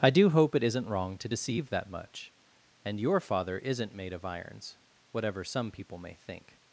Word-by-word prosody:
I 130 - +11
do 190 +8 +9
hope 155 -3 +6
it 145 - +4
isn't 120 +2 +1
wrong 95 -2 -3
to 120 - -7
deceive 120 +4 -2
that 105 - -2
much; 85 -2 -11 0.5
and 105 +1 -4
your 190 - +4
father 95 - -2
isn't 120 -4 -3
made 95 -2 -9
of 90 0 -10
irons, 90 -2 -9 0.3
whatever 105 -4 -3
some 115 +4 -3
people 95 -3 -13
may 85 0 -13
think." - - -15
110 Hz, 195 wpm, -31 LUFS, 95-130 Hz, 0.5 s, I